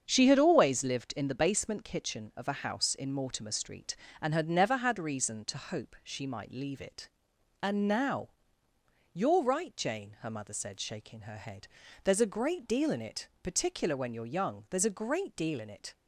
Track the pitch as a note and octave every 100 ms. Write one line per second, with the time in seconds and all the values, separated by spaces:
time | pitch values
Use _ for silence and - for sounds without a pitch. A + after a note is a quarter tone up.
0 | - - B3+ C4+ D#4 D#4+ D3+ B2+ C3 B2
1 | - - C#3 C3 E3 G#3+ - G#3+ - F#3
2 | - A#2 G#2+ - C#3 C#3 A#2+ G2+ - -
3 | C3+ C#3 C3 - G#2+ - - F#2+ - -
4 | - - D#3 D#3+ D#3+ E3+ G3+ C4 B3 G#3+
5 | D#3+ C3+ B2 A2 G#2+ C#3+ - E3+ A2 -
6 | - - C3+ A2+ - B2 C#3 C3+ G2 -
7 | - _ _ _ _ _ G3 G3+ G3+ G#3+
8 | C4+ C3 - _ _ _ _ _ _ _
9 | _ E3 B3+ F4+ B3 C#4 D#4+ - C#3 A2
10 | G#2 G#2+ A#2 A2 G#2 G#2+ G2+ - - G#2+
11 | - A2+ G#2 G#2+ A2 G2 - - - -
12 | - G3 A3 G3+ C#4 F4+ - B3 D#4 C#3
13 | A2 - - _ F3+ - F4+ - G#3 C3+
14 | B2 A2+ A#2 E3 F3+ G#2 - F#3 G#3+ F#3
15 | A3 E4 F#4+ - D#3+ C#3 G#2+ G2+ - -